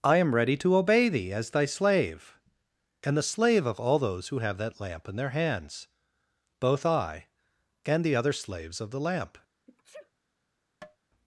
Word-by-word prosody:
I 160 - +6
am 170 -7 +3
ready 120 +4 +3
to 185 +5 +3
obey 215 +6 +6
thee 95 - -3
as 110 +3 -5
thy 145 -1 +2
slave, 165 - 0 0.7
and 145 +1 0
the 150 - +1
slave 225 +1 +3
of 115 -5 -3
all 135 +5 +3
those 90 -9 -4
who 135 - -4
have 105 -5 -3
that 110 +2 -7
lamp 90 -5 -10
in 95 - -10
their 135 +4 -3
hands; 135 - -4 0.7
both 135 +4 +1
I 105 - -1 0.6
and 155 +3 +1
the 155 -4 +1
other 145 +5 +1
slaves 85 -5 -9
of 110 -2 -9
the 135 - -6
lamp." 170 +3 -4
135 Hz, 165 wpm, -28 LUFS, 105-165 Hz, 0.7 s, I